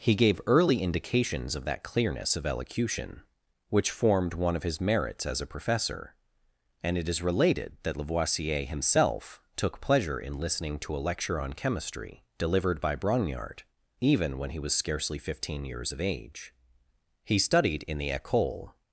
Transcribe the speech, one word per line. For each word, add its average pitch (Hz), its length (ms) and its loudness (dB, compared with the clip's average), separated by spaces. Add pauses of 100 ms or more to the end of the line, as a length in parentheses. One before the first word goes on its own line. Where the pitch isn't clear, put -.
He 113 140 6
gave 107 320 6
early 135 340 6
indications 82 720 0
of 71 120 -4
that 71 180 -2
clearness - 520 0
of 78 120 -4
elocution 65 720 -4 (480)
which 104 220 2
formed 95 420 4
one 85 220 0
of 82 80 -2
his 82 180 -2
merits 92 460 0
as 65 140 -2
a 69 120 -8
professor; - 640 -4 (720)
and 87 120 0
it 82 120 -2
is 87 200 0
related 113 540 0
that 73 140 -2
Lavoisier 78 680 -2
himself 73 760 0 (140)
took - 240 -2
pleasure 98 360 2
in 69 220 -6
listening 76 400 -4
to 76 160 -6
a 71 80 -2
lecture 78 380 -2
on 67 120 -4
chemistry - 720 -6 (160)
delivered 87 400 2
by 76 160 0
Brongniart 82 680 -2 (360)
even 90 400 2
when 69 120 -4
he 78 80 -6
was 71 140 -2
scarcely 76 460 -2
fifteen 73 460 -6
years 60 260 -6
of 65 80 -10
age. 76 560 -6 (680)
He 143 120 2
studied 120 460 2
in 76 140 -4
the 71 140 -2
Ecole 90 680 0 (160)